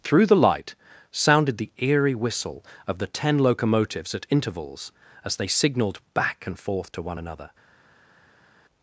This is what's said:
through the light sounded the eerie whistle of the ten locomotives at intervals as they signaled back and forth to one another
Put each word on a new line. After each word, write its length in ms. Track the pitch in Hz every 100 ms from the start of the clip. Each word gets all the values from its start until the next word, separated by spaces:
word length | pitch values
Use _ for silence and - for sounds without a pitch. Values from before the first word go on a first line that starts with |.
through 220 | - 156
the 100 | 214
light 400 | 202 113 73 - - _ - _
sounded 460 | - - 151 143 110
the 140 | 107 -
eerie 380 | 131 143 139
whistle 480 | 120 117 - - 67 - - -
of 100 | 90
the 100 | 98
ten 320 | - 151 147
locomotives 760 | 131 117 113 110 107 - -
at 100 | 98 -
intervals 640 | 143 117 85 71 67 - _ - -
as 120 | -
they 120 | - 98
signaled 520 | - 151 123 107 - _
back 300 | - - -
and 120 | - 90
forth 340 | - 95 90
to 80 | -
one 180 | 85 90
another 320 | 82 76 73 _ _ _ _ _ _ _ _ _ _ _ _ _